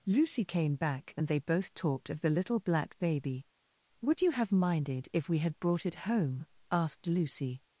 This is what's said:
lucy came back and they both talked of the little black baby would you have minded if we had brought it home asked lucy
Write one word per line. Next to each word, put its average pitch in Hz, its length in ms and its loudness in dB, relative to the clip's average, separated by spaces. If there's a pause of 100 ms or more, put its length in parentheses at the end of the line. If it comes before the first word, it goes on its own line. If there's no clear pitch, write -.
lucy 240 380 2
came 156 320 0
back 139 400 -4
and 156 120 -2
they 151 100 2
both 170 360 0
talked - 360 -2
of 156 120 -4
the 160 80 2
little 185 300 2
black 165 380 0
baby 139 480 -2 (560)
would 277 200 2
you 359 100 4
have 240 200 0
minded 160 640 2
if 160 160 -2
we 170 80 2
had 156 220 0
brought 175 260 0
it - 240 -4
home 139 380 0 (240)
asked 165 340 -2
lucy 147 560 -2 (180)